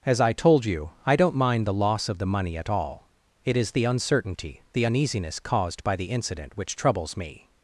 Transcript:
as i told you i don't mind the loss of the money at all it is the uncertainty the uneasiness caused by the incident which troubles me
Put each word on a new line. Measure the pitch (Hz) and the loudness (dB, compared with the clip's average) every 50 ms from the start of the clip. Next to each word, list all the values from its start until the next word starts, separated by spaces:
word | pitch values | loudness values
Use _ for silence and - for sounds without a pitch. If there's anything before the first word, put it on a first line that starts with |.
| _ | _
as | 135 127 113 | 2 2 4
i | 120 113 113 | 4 2 2
told | - - - 160 135 113 | 4 6 6 6 6 4
you | 110 90 78 76 - - - - | 0 -4 -4 -6 -10 -14 -6 0
i | 135 139 | 0 4
don't | 151 180 175 - | 4 4 2 2
mind | 135 131 127 120 117 107 | 2 0 2 2 0 0
the | 104 98 | 0 0
loss | 101 101 104 110 104 - - | 2 2 2 2 0 -2 -6
of | 104 | -4
the | 87 101 | -4 -2
money | 92 98 101 95 87 82 | -2 0 0 -2 -4 -6
at | 82 82 - | -6 -4 -2
all | 104 95 82 69 - - _ _ _ _ _ _ _ _ _ | -2 -2 -2 -4 -8 -14 _ _ _ _ _ _ _ _ _
it | 131 123 | -2 0
is | 123 117 - | 0 0 0
the | - 135 117 | 0 0 0
uncertainty | 120 127 123 - - 151 123 - 98 87 - - 78 - - - _ - | 2 0 -2 2 2 2 2 2 -2 -8 -8 -10 -14 -14 -16 -20 _ -2
the | 127 117 | 0 0
uneasiness | 117 113 131 151 127 - 107 87 80 - - | 2 2 2 0 0 -2 -4 -4 -6 -8 -10
caused | _ - 123 107 92 85 - - - | _ 0 0 0 0 -2 -4 -4 -2
by | 104 98 | -2 -2
the | 90 92 87 | -2 -2 -4
incident | 123 123 - - - 85 76 - - | -4 -4 -4 -4 -8 -8 -10 -12 -8
which | 101 95 - - | -8 -8 -8 -8
troubles | - - 143 107 95 80 - - | 0 0 2 2 2 -4 -6 -8
me | 95 87 76 65 - _ _ _ _ | -8 -10 -10 -12 -18 _ _ _ _